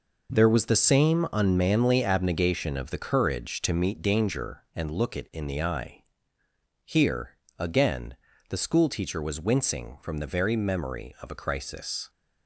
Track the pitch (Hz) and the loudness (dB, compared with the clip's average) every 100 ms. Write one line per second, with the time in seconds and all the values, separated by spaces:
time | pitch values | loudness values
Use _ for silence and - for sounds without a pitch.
0 | _ _ _ 117 110 117 - 110 - 139 | _ _ _ 4 6 6 4 2 4 4
1 | 156 165 170 107 98 90 90 107 123 127 | 4 2 0 2 2 4 4 4 4 2
2 | 117 95 92 82 90 90 78 69 65 78 | 2 0 0 2 2 2 -2 -4 -4 -8
3 | - 139 92 64 58 - - 85 92 - | -2 0 2 -2 -6 -6 -2 0 0 0
4 | 98 107 104 69 55 - _ - 78 82 | 0 2 0 -2 -8 -10 _ -6 -4 -2
5 | 120 80 - 82 71 69 85 76 57 - | -2 -4 -8 -6 -4 -2 -2 -4 -6 -16
6 | _ _ _ _ _ _ _ _ - 160 | _ _ _ _ _ _ _ _ -2 2
7 | 123 62 58 _ _ _ 87 82 139 65 | 2 2 -8 _ _ _ -2 2 2 0
8 | 60 - _ _ _ - - 165 160 - | -8 -14 _ _ _ -8 0 2 2 0
9 | 92 82 78 73 87 131 - 67 58 67 | -4 -4 -4 -4 0 0 0 -6 -10 -12
10 | - 78 73 90 98 117 101 92 69 60 | -8 -6 -4 -2 0 0 0 -2 -4 -8
11 | 55 - - - - 71 - - - - | -12 -14 -14 -8 -6 -6 -8 -12 -10 -10
12 | - _ _ _ | -10 _ _ _